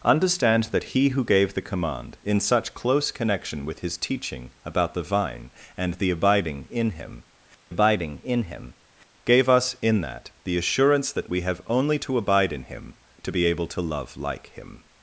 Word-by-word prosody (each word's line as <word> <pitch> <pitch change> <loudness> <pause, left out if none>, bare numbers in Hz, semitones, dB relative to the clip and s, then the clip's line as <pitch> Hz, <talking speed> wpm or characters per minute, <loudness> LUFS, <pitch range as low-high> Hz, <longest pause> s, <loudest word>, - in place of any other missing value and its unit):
Understand 140 -11 +4
that 115 - -3
He 135 +2 +5
who 130 -1 0
gave 100 -4 +3
the 95 - -3
command 80 - -5
in 105 0 +1
such 115 +3 +1
close 145 +4 +1
connection 100 - -3
with 80 - -7
His 85 -1 -4
teaching 60 -7 -5
about - - -1
the - - -3
Vine 95 -11 -3 0.3
and 90 -1 -2
the 90 0 0
abiding 85 -6 +1
in 115 -2 -1
Him 85 - -13 0.4
abiding 90 -5 +1
in 120 -2 0
Him, 60 - -13 0.5
gave 125 +2 +6
us 125 0 +5
in 110 -4 +2
that - - -10
the 90 -1 -1
assurance 140 +9 +3
that - - -5
we 90 +1 -1
have 90 0 -3
only 140 +6 +2
to 130 -3 -1
abide 100 -5 +3
in 65 -4 -8
Him - - -14 0.3
to - - -5
be 85 -2 +2
able 85 0 0
to - - -5
love 75 -6 -5
like - - -6
Him. - - -17
100 Hz, 185 wpm, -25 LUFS, 85-120 Hz, 0.5 s, gave